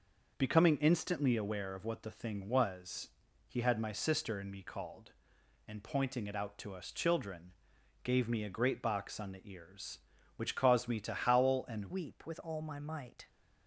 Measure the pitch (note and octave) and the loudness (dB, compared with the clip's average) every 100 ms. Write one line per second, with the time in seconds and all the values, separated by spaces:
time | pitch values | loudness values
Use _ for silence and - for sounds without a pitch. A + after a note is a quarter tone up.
0 | _ _ _ _ C3+ E3 E3+ D3+ D3+ E3+ | _ _ _ _ 4 8 8 6 6 4
1 | - D#3+ C#3 A#2 G#2 G#2 G2 F#2+ G#2+ A2 | 2 0 2 2 0 -2 -2 -4 -4 -4
2 | A2 - A#2 G2+ G2 B2+ G#2+ F#2 F2+ - | -6 -6 -4 -4 2 2 2 0 -10 -12
3 | - _ _ _ _ B2 A#2+ A2 A2+ G#2 | -12 _ _ _ _ 0 2 0 -2 -2
4 | - D3+ - G#2 G2 G2 - G#2 F2 E2+ | -2 -2 -2 -4 -4 -8 -8 -8 -8 -12
5 | A2 _ _ _ _ _ - G#2+ - C#3 | -20 _ _ _ _ _ -12 -12 -2 0
6 | C3+ B2 G2+ G2+ G#2 - G#2 F#2 - - | 0 -2 -4 -4 -6 -6 -10 -10 -10 -2
7 | E3+ E3+ G#2+ F2 F2+ - _ _ _ _ | 2 2 0 -8 -12 -20 _ _ _ _
8 | - B2+ A2+ A#2 G#2 G2 B2+ B2+ A#2 G#2 | 0 2 2 0 -2 0 0 2 0 -2
9 | - - G2+ F#2+ G2+ F#2 E2 G2 - - | -4 -8 -8 -8 -12 -14 -14 -14 -14 -14
10 | _ _ _ - A#2 - B2+ B2 - A2+ | _ _ _ -6 -4 4 6 6 4 -2
11 | - G#2 - B2 C3 C3 - A2 F#2+ F#3+ | -2 0 4 6 6 2 -2 -6 -4 -6
12 | D3 - D#3 E3 E3 D#3 D#3 C#3+ D3 D#3 | -6 -10 -10 -10 -6 -6 -6 -8 -6 -8
13 | B2 - - _ _ _ | -10 -16 -20 _ _ _